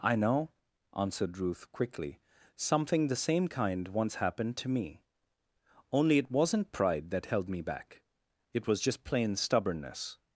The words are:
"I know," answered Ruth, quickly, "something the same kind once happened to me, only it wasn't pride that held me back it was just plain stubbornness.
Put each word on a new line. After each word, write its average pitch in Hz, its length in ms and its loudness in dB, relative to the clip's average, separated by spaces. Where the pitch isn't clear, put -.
"I 120 140 2
know," 123 360 2
answered 98 420 -2
Ruth, 90 340 -2
quickly, 85 480 -6
"something 156 520 2
the 131 80 0
same 175 320 0
kind 95 400 -2
once 107 280 -2
happened 113 420 -2
to - 120 -6
me, 110 340 -4
only 147 260 6
it 139 140 2
wasn't 165 400 2
pride 85 400 0
that 92 160 -2
held 98 200 0
me 92 140 -4
back 78 400 -10
it 117 140 -2
was 107 140 2
just - 220 -2
plain 113 320 -2
stubbornness. 90 840 -2